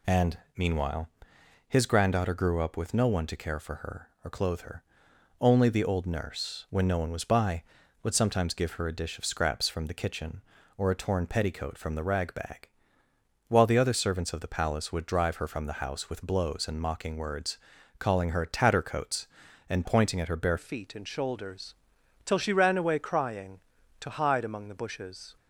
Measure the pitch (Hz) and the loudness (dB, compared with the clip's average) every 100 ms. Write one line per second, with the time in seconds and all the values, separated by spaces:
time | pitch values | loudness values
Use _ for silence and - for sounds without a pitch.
0 | - 92 87 78 _ - 87 80 71 76 | 4 4 4 0 _ -2 0 0 -2 -4
1 | 82 _ - _ - _ _ 135 123 107 | -8 _ -20 _ -20 _ _ 0 4 4
2 | 95 90 90 87 90 85 80 - 82 113 | 4 4 0 2 2 2 0 -2 -2 2
3 | 123 95 80 80 - 76 - 76 - - | 2 2 -2 -6 -6 -6 -6 -10 -8 -10
4 | - _ - - 95 85 - - _ _ | -16 _ -14 -2 -2 -2 -8 -16 _ _
5 | _ _ _ _ 123 123 120 110 - 92 | _ _ _ _ 6 8 6 4 2 0
6 | 90 80 - - - - - 98 92 87 | -2 -4 -6 -8 -10 -10 -4 0 2 2
7 | 80 82 - 117 104 82 _ - _ _ | -2 -6 2 2 4 -2 _ -20 _ _
8 | 113 - 107 95 85 - 85 - 82 80 | -2 2 2 2 -2 0 -4 -2 -4 -4
9 | 80 - - - 82 - - - 80 90 | -6 -6 -8 0 0 0 -4 -4 -6 -4
10 | 104 - 80 82 _ - _ - 95 92 | -6 -4 -10 -12 _ -20 _ -2 0 0
11 | - 95 85 113 104 - 69 - 80 78 | 0 0 0 0 0 -2 -10 -8 -6 -4
12 | 85 98 87 - - - - _ _ _ | 0 -2 -2 -6 -10 -12 -18 _ _ _
13 | _ _ _ _ _ 113 113 117 127 117 | _ _ _ _ _ 6 8 6 4 2
14 | 101 90 87 78 78 - 80 76 - 85 | 0 0 -2 -6 -6 -2 -2 -2 -4 -6
15 | 78 90 85 - 78 80 76 73 67 69 | 0 2 2 0 -6 -4 -6 -6 -6 -6
16 | - - 90 95 82 - - 78 80 80 | -8 -8 -2 0 0 -4 -6 -4 -4 -4
17 | 82 78 78 76 80 - - - _ _ | -6 -6 -6 -6 -8 -10 -18 -20 _ _
18 | 104 92 87 85 80 - 120 101 - 73 | 2 2 2 0 -2 2 4 4 0 -8
19 | - - - - - - _ 92 87 113 | -6 -8 -10 -20 -20 -20 _ -2 4 4
20 | 107 95 80 80 90 82 - 127 95 107 | 4 0 -2 0 0 0 -4 -12 -10 -14
21 | 95 - 135 117 98 95 - _ _ _ | -10 -4 -4 -4 -10 -12 -18 _ _ _
22 | _ _ - 190 - 190 185 190 165 156 | _ _ -2 0 2 4 6 4 2 0
23 | - 165 131 104 95 95 _ _ _ _ | 0 0 0 -6 -10 -16 _ _ _ _
24 | - - 147 131 113 107 104 98 113 - | -12 0 2 2 0 -6 -10 -8 -8 -8
25 | 95 92 - - | -12 -12 -20 -20